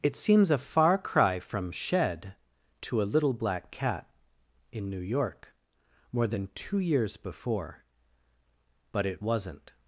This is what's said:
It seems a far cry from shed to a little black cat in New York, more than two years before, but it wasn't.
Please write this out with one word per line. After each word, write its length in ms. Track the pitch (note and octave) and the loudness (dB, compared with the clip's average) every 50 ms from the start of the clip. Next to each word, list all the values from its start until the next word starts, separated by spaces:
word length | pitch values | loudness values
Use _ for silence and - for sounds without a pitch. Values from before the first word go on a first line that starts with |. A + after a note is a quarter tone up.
| - | 0
It 120 | D3 - | 0 0
seems 340 | - - - G#3+ G#3+ G3+ E3 | 0 4 6 6 6 8 6
a 80 | D#3 | 4
far 400 | B2+ - - - D#3+ D#3 E3 F#3 | 0 0 0 2 4 6 6 4
cry 420 | G3 - - - D3+ A#2 F#2+ F#2 F2+ | 2 -2 0 4 4 4 4 2 -2
from 320 | - - - G2+ F#2 F2+ | -6 -6 -6 -4 -4 -4
shed 640 | E2+ - - - F3+ F#3 D3+ G2 E2+ E2+ F#2 F#2+ - _ _ _ _ _ _ _ _ _ | -6 -8 -4 -2 0 0 0 0 -2 -6 -10 -14 -16 _ _ _ _ _ _ _ _ _
to 200 | - - C3 A2 | -8 -2 0 0
a 20 | G#2 | 0
little 300 | G2+ A#2+ D3+ D3+ C#3 B2 | 2 2 2 2 2 -2
black 360 | G#2+ A2+ G#2 F#2 F2+ - - | -2 -2 -2 -2 -4 -6 -12
cat 380 | - - C#3 B2 G2 D#2+ - _ _ _ _ _ _ _ _ _ _ _ _ _ | -10 -4 -2 -2 -2 -4 -8 _ _ _ _ _ _ _ _ _ _ _ _ _
in 180 | - A2+ G2+ G2 | -10 -8 -6 -6
New 100 | F#2+ F#2 | -6 -6
York, 540 | F#2 F#2+ A2+ C#3+ C3 F#2+ - _ - - _ _ _ _ _ _ _ _ _ _ _ _ | -6 -4 -2 -2 -4 -4 -6 _ -20 -20 _ _ _ _ _ _ _ _ _ _ _ _
more 140 | - A#2+ A#2 | -2 -2 0
than 240 | G#2+ A2 G2 G2 G2 _ | 0 0 -4 -4 -6 _
two 240 | - - - G3+ G3 | -12 -8 -4 -2 -2
years 380 | F#3 F3 D#3 C3 A2+ G2 - | 0 2 2 0 0 -2 -4
before, 680 | - - G2 E2+ - - B2 A2+ G2 D#2+ D2+ - - _ _ _ _ _ _ _ _ _ _ _ _ _ _ _ _ _ _ _ _ _ _ | -8 -10 -10 -10 -8 -4 -4 -4 -4 -4 -8 -14 -18 _ _ _ _ _ _ _ _ _ _ _ _ _ _ _ _ _ _ _ _ _ _
but 140 | - G#2 G2 | -4 -2 -2
it 180 | G2 F2+ D#2 | -2 -4 -4
wasn't. 520 | G2+ G#2+ A#2 A2 F#2 F#2+ D2+ C#2+ _ - _ _ _ | -2 -2 -2 -2 -2 -6 -10 -14 _ -20 _ _ _